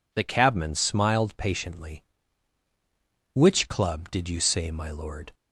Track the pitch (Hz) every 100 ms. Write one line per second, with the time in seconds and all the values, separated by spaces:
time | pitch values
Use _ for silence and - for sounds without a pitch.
0 | _ - - - 135 107 78 76 - 104
1 | 104 110 110 - 101 90 - 82 80 80
2 | _ _ _ _ _ _ _ _ _ _
3 | _ _ _ 127 170 - - - 92 80
4 | 85 95 87 85 - - 80 80 78 78
5 | 78 73 71 _ _